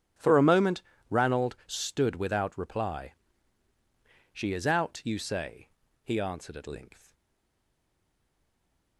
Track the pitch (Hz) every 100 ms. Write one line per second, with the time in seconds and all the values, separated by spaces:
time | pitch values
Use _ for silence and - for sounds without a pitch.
0 | _ _ - 143 147 180 190 175 _ _
1 | _ 110 127 127 123 - - - - -
2 | 127 87 98 104 98 - 87 110 107 76
3 | 67 _ _ _ _ _ _ _ _ _
4 | _ _ _ - 104 92 98 170 165 -
5 | 117 104 - 98 71 60 - _ _ _
6 | - 113 98 87 - 73 73 71 - -
7 | _ _ _ _ _ _ _ _ _ _
8 | _ _ _ _ _ _ _ _ _